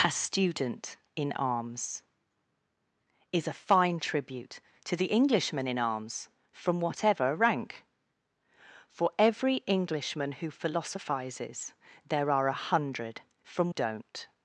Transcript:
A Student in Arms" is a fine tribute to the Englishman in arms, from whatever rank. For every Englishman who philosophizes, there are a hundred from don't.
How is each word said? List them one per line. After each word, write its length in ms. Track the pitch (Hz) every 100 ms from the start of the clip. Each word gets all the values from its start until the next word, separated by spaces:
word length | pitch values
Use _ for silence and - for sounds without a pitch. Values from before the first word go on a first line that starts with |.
A 60 | 165
Student 880 | - - - 190 156 127 - - - _
in 160 | - 143
Arms" 680 | - 131 120 117 120 - - _ _ _ _ _ _ _ _ _ _ _ _ _
is 160 | 180 156
a 60 |
fine 460 | - - 185 180 170
tribute 600 | - 151 135 131 117 - _ _
to 100 | -
the 100 | 165
Englishman 640 | 185 226 269 214 - 143 131
in 100 | 123
arms, 520 | 117 110 107 - - _ _
from 260 | - - 175
whatever 560 | 170 - 214 196 131
rank. 480 | 160 226 143 107 - _ _ _ _ _ _ _ _ - - -
For 240 | - 170 -
every 380 | 220 214 262 262 -
Englishman 640 | 190 180 156 - 151 143
who 200 | 139 165
philosophizes, 1200 | - 160 165 - - - 139 131 - 120 - - _ - - _
there 240 | 151 143
are 160 | 139 135
a 60 |
hundred 680 | 131 - 165 143 131 113 113 _ _
from 260 | - - 175
don't. 580 | 170 117 110 - - - _